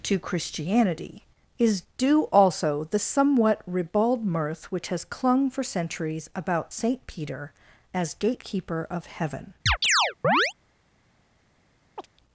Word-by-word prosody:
To 200 -2 +1
Christianity 175 +3 -1 0.4
is 215 -6 +2
due 290 +4 +4
also 155 -6 +4
the 210 +7 -1
somewhat 235 -2 +3
ribald 210 +7 0
mirth 160 -3 -4
which 180 -2 -5
has 175 -2 -4
clung 260 +1 +1
for 265 +1 -4
centuries 165 -7 -5
about 175 -3 -3
Saint 235 +3 -2
Peter 150 -2 -10 0.4
as 175 -4 -2
gatekeeper 190 -7 -4
of 175 -2 -7
Heaven. 155 -5 -7
185 Hz, 100 wpm, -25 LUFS, 165-230 Hz, 0.4 s, due